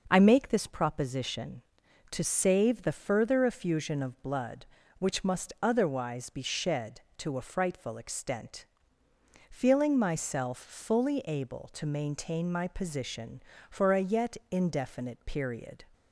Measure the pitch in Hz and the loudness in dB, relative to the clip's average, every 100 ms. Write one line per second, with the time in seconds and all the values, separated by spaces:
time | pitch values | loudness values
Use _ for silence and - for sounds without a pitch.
0 | - 185 202 269 - 214 - - 160 - | 6 8 10 8 4 -2 -2 -2 -2 0
1 | 131 131 - - 135 123 _ _ _ _ | -4 -4 -6 -8 -10 -12 _ _ _ _
2 | - - 170 - 190 190 226 233 - - | -12 -4 -2 4 6 6 4 2 -2 -4
3 | - 202 226 262 254 - 175 156 147 143 | 0 2 4 4 2 0 -2 -2 -2 -4
4 | 131 120 - 143 113 120 - - _ _ | -4 -6 -6 -4 -4 -12 -18 -20 _ _
5 | 190 - 190 185 - - 214 247 175 131 | -2 0 -2 -2 -6 -2 0 2 2 0
6 | 123 123 - - 127 - 185 143 110 - | -6 -8 -10 -8 -6 -4 0 -2 -4 -14
7 | _ - 160 131 - - 185 - 120 113 | _ -10 -6 -6 -4 -2 -2 -2 -10 -10
8 | - - - 120 - - - _ _ _ | -10 -10 -6 -6 -8 -18 -20 _ _ _
9 | _ _ _ - - - 247 277 294 277 | _ _ _ -20 -20 2 4 6 4 4
10 | 196 160 - 143 127 127 - - - 226 | 2 0 -2 -2 -4 -6 -14 -16 0 0
11 | 262 285 - 147 127 123 - - 151 147 | 2 -2 -2 -4 -4 -8 -12 -8 -4 -2
12 | 147 147 - 165 175 175 180 - 185 143 | -4 -6 -6 -4 -2 -4 -4 -6 -6 -6
13 | 123 - 117 127 - - - - 196 190 | -6 -10 -12 -14 -18 -20 -20 0 4 4
14 | 190 220 240 - _ 185 180 147 127 - | 2 0 -2 -8 _ 0 0 0 -4 -8
15 | 123 117 - 151 131 117 - - - _ | -10 -8 -6 -4 -4 -6 -12 -18 -20 _
16 | _ | _